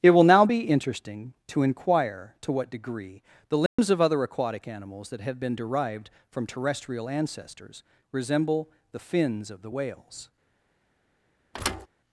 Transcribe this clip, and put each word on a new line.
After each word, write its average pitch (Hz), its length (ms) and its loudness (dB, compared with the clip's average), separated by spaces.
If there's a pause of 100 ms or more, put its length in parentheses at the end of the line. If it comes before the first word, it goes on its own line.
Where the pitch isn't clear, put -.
It 180 80 10
will 175 120 10
now 196 240 10
be 233 140 0
interesting 127 720 -2 (140)
to - 140 -2
inquire 131 800 0
to 147 120 -6
what 123 180 -4
degree 107 500 -12 (280)
the 151 80 0
limbs 190 320 2
of 185 100 2
other 156 240 4
aquatic 117 420 -6
animals 101 440 -12
that 120 100 -10
have 127 220 -8
been 123 140 -4
derived 113 540 -6 (220)
from 120 160 -6
terrestrial 127 640 -6
ancestors 131 760 -8 (300)
resemble 156 580 -2 (220)
the - 60 -12
fins 117 520 -2
of 95 140 -16
the 110 80 -12
whales. 120 600 -10 (1800)